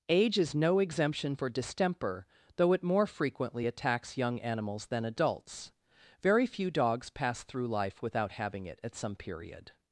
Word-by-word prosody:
Age 205 Hz, +6 st, +6 dB
is 165 Hz, -7 st, +3 dB
no 165 Hz, +5 st, +5 dB
exemption 155 Hz, -5 st, +1 dB
for 135 Hz, -1 st, -2 dB
distemper, 130 Hz, -, -2 dB, 0.3 s
though 175 Hz, +1 st, +6 dB
it 185 Hz, -, +2 dB
more 195 Hz, +4 st, +4 dB
frequently 130 Hz, -8 st, -3 dB
attacks 120 Hz, 0 st, -1 dB
young 120 Hz, -2 st, 0 dB
animals 105 Hz, -2 st, -4 dB
than 115 Hz, -2 st, -2 dB
adults. 115 Hz, 0 st, -2 dB, 0.5 s
Very 220 Hz, +7 st, +6 dB
few 190 Hz, -5 st, -3 dB
dogs 115 Hz, +1 st, +1 dB
pass 125 Hz, -3 st, -3 dB
through 125 Hz, -2 st, -4 dB
life 100 Hz, -3 st, -2 dB
without 110 Hz, -4 st, -2 dB
having 100 Hz, -3 st, -6 dB
it -, -, -12 dB
at 115 Hz, -, -8 dB
some 105 Hz, -4 st, -5 dB
period. -, -, -12 dB
125 Hz, 165 wpm, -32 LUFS, 115-175 Hz, 0.5 s, Age